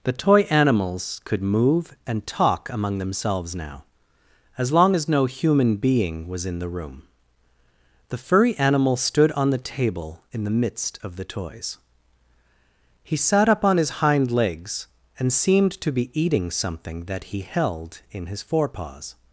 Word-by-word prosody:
The 125 - -1
toy 200 +10 +6
animals 105 - +2
could 95 - -3
move 130 +10 +1
and 110 -4 -4
talk - - 0
among 100 -1 -3
themselves 95 -2 -4
now, 75 -6 -10 0.7
as 125 +1 -2
long 180 +4 +6
as 165 -4 -1
no 140 -4 +3
human 130 -3 +2
being 100 -9 -1
was 90 0 -6
in 90 -2 -6
the 90 0 -6
room. 75 -7 -10 1.1
The 125 - -6
furry 190 - +3
animal 135 -2 +3
stood 150 +5 +3
on 140 -1 +1
the 135 - +1
table 90 - -5
in 110 -3 -6
the 105 - -3
midst 115 -1 -2
of 90 - -11
the 95 - -8
toys. - - -8 1.2
He 155 - -3
sat 205 +9 +4
up 210 -2 +3
on 195 -2 +5
his 160 -3 -1
hind 145 -4 +3
legs 105 -6 -2 0.3
and 130 -1 0
seemed 190 +6 +4
to 155 - -1
be 125 -1 -3
eating 145 - 0
something 85 -1 -5
that 95 -1 -7
he 100 - -7
held 90 - -4
in 90 -4 -10
his 100 +2 -8
forepaws. 80 - -4
120 Hz, 160 wpm, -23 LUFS, 90-145 Hz, 1.2 s, toy